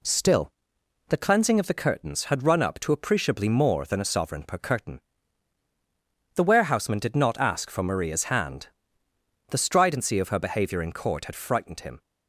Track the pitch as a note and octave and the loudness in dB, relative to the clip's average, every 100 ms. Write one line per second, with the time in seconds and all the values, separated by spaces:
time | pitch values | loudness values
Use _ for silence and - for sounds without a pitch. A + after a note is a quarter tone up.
0 | - - G3 B2+ D2 _ _ _ _ _ | -2 2 4 4 2 _ _ _ _ _
1 | _ - - G3+ A3 A3 F#3+ - D3 - | _ -2 4 4 4 2 2 0 0 -2
2 | D#2 C#2+ - C#3 C#3 E3 G2+ - - D3+ | -6 -6 -2 0 2 2 0 -2 -2 -2
3 | - G#3+ - G2+ G#2 A#2+ D3 D#2 C2+ G2 | 2 0 2 0 0 2 2 2 -2 -2
4 | G2+ F#2+ E2 D2+ - F2+ - A#2+ - C2 | 0 -2 -2 -8 -8 -10 -4 -4 -4 -14
5 | _ _ _ _ _ _ _ _ _ _ | _ _ _ _ _ _ _ _ _ _
6 | _ _ _ - F3+ A3+ E3+ A#2+ - G#2+ | _ _ _ 0 4 4 4 0 0 -2
7 | A2+ C#3+ C3 A2+ B2+ E2+ - - F#2 F#2+ | 0 2 0 2 -2 -2 -6 -4 -2 -2
8 | E2 D#2+ - B2+ D2+ C2+ - _ _ _ | -2 -4 -2 -2 -2 -8 -16 _ _ _
9 | _ _ _ _ _ - - F#3 F#3 C3+ | _ _ _ _ _ -4 2 4 4 0
10 | - G2+ F#2 G2 F#2+ A2 G2 F#2 E2 - | -2 -2 0 -2 -2 -2 -2 -2 -4 -4
11 | A2+ D2+ - - - A#2+ - E2+ - B1 | -4 -4 -8 -14 -4 -4 -4 -14 -12 -14
12 | _ _ | _ _